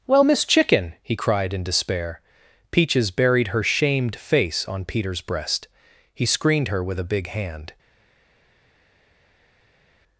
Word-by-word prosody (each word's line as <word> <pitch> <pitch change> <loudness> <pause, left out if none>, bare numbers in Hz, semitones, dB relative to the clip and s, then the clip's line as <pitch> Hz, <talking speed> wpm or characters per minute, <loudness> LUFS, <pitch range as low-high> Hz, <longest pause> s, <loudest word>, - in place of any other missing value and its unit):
"Well, 275 +2 +7
Miss 295 +1 +4
Chicken!" 100 - +4
he 115 - -4
cried 100 -2 -1
in 95 - -5
despair. 85 -1 -2 0.5
Peaches 130 - +2
buried 125 +2 +2
her 110 +2 -1
shamed 130 -2 +1
face - - 0
on 95 -1 -7
Peter's 95 -3 -5
breast. - - -4 0.4
He 120 - -3
screened 155 +1 +2
her 95 -3 -3
with 95 0 -6
a 95 - -4
big 95 -1 -4
hand. 90 -7 -8
105 Hz, 130 wpm, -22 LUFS, 90-125 Hz, 0.5 s, Well